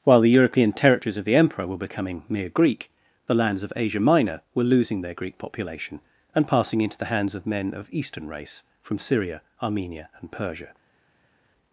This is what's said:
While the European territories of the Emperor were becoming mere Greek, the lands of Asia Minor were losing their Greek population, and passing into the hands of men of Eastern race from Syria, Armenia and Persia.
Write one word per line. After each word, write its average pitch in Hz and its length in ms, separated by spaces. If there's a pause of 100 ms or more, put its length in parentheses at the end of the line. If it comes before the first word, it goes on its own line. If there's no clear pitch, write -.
While 123 180
the 117 100
European 123 420
territories 120 440
of 98 80
the 107 100
Emperor 147 320
were 92 100
becoming 92 500
mere 101 220
Greek, 156 400 (380)
the 127 80
lands 107 260
of 101 140
Asia 107 240
Minor 113 420 (140)
were 123 80
losing 120 380
their 87 120
Greek 92 240
population, 82 640 (340)
and 151 140
passing 113 340
into 110 160
the - 80
hands 104 300
of 95 100
men 101 300
of 101 160
Eastern 110 360
race 73 360 (180)
from - 160
Syria, 95 440 (200)
Armenia 90 480 (100)
and - 120
Persia. 85 380 (1040)